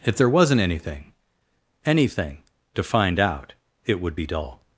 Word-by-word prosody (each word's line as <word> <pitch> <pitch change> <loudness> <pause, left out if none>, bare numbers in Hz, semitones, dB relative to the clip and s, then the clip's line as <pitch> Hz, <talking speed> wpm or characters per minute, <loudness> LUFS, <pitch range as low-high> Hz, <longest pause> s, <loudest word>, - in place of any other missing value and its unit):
If 115 - -1
there 130 -3 +5
wasn't 150 -6 +5
anything 85 -5 -4 0.7
anything 110 - +1 0.3
to - - -1
find 100 -6 +1
out, 85 -9 0 0.3
it - - 0
would 85 -3 -5
be 80 +1 -5
dull. 80 -2 -7
90 Hz, 150 wpm, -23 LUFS, 80-120 Hz, 0.7 s, there